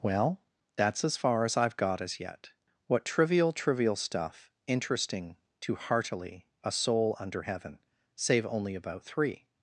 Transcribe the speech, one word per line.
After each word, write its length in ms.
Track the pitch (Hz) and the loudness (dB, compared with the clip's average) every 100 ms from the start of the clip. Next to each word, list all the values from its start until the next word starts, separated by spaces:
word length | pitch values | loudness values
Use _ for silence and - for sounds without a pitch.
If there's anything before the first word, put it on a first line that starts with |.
Well, 400 | 107 98 123 190 _ _ _ | 2 2 2 0 _ _ _
that's 280 | - 104 - | 0 0 2
as 120 | 156 | -4
far 300 | - 135 117 | 0 2 2
as 100 | 113 | 2
I've 220 | - 120 - | 2 0 2
got 240 | 95 92 | -2 -2
as 180 | 92 - | -6 -8
yet. 300 | 90 - - _ _ _ _ | -10 -12 -20 _ _ _ _
What 180 | 120 | 0
trivial, 460 | - - 160 175 165 | 2 2 4 6 4
trivial 440 | 156 - 127 117 | 2 0 4 2
stuff, 560 | 101 - 92 80 - - _ | 2 -2 -2 -4 -8 -20 _
interesting 720 | - 127 - 123 - 98 87 82 _ _ | -2 -2 0 -2 -2 -4 -8 -14 _ _
to 140 | - | -6
heartily 720 | - - 117 - 95 90 90 _ _ | -4 0 0 0 -8 -8 -14 _ _
a 80 | 110 | -6
soul 440 | - - 113 110 - | -2 2 2 2 -2
under 240 | 98 90 | -6 -6
heaven, 380 | 82 92 - 73 _ _ _ | -6 -6 -8 -16 _ _ _
save 320 | - - 120 110 | -8 2 2 2
only 280 | 113 101 | -4 -2
about 280 | 95 87 90 | -6 -6 -10
three! 460 | - - 147 87 _ _ | -6 -2 -2 -2 _ _